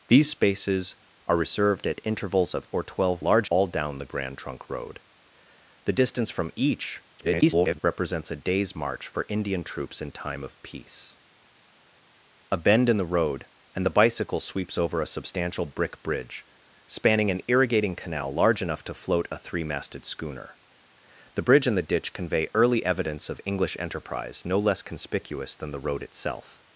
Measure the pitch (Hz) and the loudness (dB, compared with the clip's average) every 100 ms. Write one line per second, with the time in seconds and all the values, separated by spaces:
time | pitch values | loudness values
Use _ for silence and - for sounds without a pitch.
0 | - 123 147 - 101 98 - 95 92 - | 8 8 8 4 2 2 0 0 -2 -10
1 | _ _ - 87 80 - 104 98 - 78 | _ _ 0 0 2 2 2 2 -2 -4
2 | 110 107 98 95 87 71 - 90 - - | -4 -4 0 0 2 -2 -4 -6 -4 0
3 | 92 87 82 110 107 87 98 82 73 69 | 0 2 4 4 4 2 2 0 -4 -6
4 | 69 71 67 67 - 62 - 64 52 - | -6 -6 -6 -8 -10 -12 -8 -8 -8 -14
5 | _ _ _ _ _ - _ _ - 92 | _ _ _ _ _ -20 _ _ -2 2
6 | 127 - 113 - 85 - 139 123 - - | 2 2 -2 -2 -4 0 0 0 -6 -10
7 | _ - - 85 160 - 90 85 87 - | _ -6 -2 4 4 4 2 2 -2 0
8 | 87 85 - 76 92 95 98 78 71 64 | -2 -2 -4 -4 0 0 0 -2 -6 -6
9 | - - - 107 101 92 82 - 69 - | -6 -6 -2 -2 -2 -2 -4 -6 -6 -6
10 | 73 - 76 71 67 - - 67 - - | -8 -8 -8 -8 -10 -12 -14 -14 -10 -8
11 | - - _ _ _ _ _ _ _ _ | -8 -12 _ _ _ _ _ _ _ _
12 | _ _ _ _ _ 90 95 113 123 107 | _ _ _ _ _ 0 4 6 6 4
13 | 85 87 78 67 - _ _ - 90 104 | 2 2 2 -2 -10 _ _ -2 2 6
14 | 117 - 110 85 - 95 90 - 85 85 | 6 4 0 -2 -2 -4 -4 -2 0 0
15 | 76 - - 90 87 90 82 - 85 - | -2 -4 -4 -2 -2 -2 -4 -2 -4 -4
16 | 80 71 62 - - _ _ - - - | -4 -4 -6 -14 -16 _ _ -20 -8 0
17 | 110 107 104 90 - 127 127 113 101 87 | 4 4 2 0 2 2 4 2 0 -4
18 | 90 78 69 73 104 110 87 82 - 85 | -6 -6 -4 2 2 2 -2 -4 -8 -10
19 | - 87 85 - - 87 78 73 - 71 | 0 0 0 -8 -6 -4 -4 -4 -6 -8
20 | - - 78 64 - - _ _ _ _ | -8 -6 -8 -10 -14 -20 _ _ _ _
21 | - - - - 87 143 135 101 80 85 | -20 -20 -8 -2 6 6 6 0 2 0
22 | - - 87 82 80 110 123 120 - 87 | -2 -6 -2 -2 0 2 4 2 0 0
23 | 80 76 - 73 - 98 92 - 85 80 | -2 -4 -6 -6 -6 -2 -2 -2 -6 -6
24 | - 62 58 - 87 95 104 95 - 80 | -6 -8 -6 -8 0 2 2 0 -4 -8
25 | - 101 - 67 67 - 78 71 73 69 | -4 -4 -4 -8 -6 -8 -8 -4 -4 -4
26 | - - 80 55 - - _ | -6 -6 -4 -6 -12 -20 _